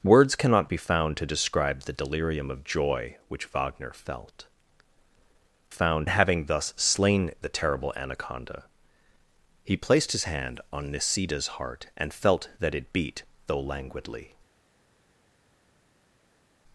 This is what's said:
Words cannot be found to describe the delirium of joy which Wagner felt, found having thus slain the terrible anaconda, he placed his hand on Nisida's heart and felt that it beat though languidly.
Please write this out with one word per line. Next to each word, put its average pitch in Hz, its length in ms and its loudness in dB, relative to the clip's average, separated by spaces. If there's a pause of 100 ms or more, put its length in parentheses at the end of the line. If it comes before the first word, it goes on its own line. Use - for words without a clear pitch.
Words 131 320 8
cannot 110 320 4
be 87 100 -4
found 80 400 0
to 78 100 -4
describe 71 540 -2
the - 120 -8
delirium 73 560 -2
of 65 140 -8
joy 65 540 -2 (100)
which - 260 -8
Wagner 67 380 -4
felt, - 540 -12 (1200)
found 80 400 0
having 90 380 2
thus 76 300 -2
slain 98 560 2 (100)
the - 60 -8
terrible 69 480 -2
anaconda, 64 680 -10 (1000)
he 95 140 0
placed - 340 2
his - 140 -2
hand 65 340 -6 (140)
on 71 180 -6
Nisida's 73 560 -2
heart - 480 -10
and 76 180 -6
felt - 360 2 (100)
that 76 160 0
it 67 160 -6
beat 82 320 -2 (240)
though 73 140 -2
languidly. 65 760 -10 (2500)